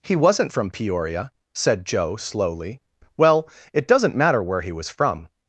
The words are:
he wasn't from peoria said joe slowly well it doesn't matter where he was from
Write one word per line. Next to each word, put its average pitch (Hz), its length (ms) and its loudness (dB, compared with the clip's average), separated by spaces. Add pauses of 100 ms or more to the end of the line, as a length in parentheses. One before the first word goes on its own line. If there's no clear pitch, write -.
he 190 120 0
wasn't 170 380 4
from 104 180 -2
peoria 90 640 -4 (220)
said 98 320 0
joe 90 300 -2
slowly 92 640 -6 (360)
well 156 320 4 (240)
it 143 140 -2
doesn't 240 280 2
matter 135 280 2
where 90 180 -2
he 87 100 -8
was 82 180 -8
from 85 380 -4 (200)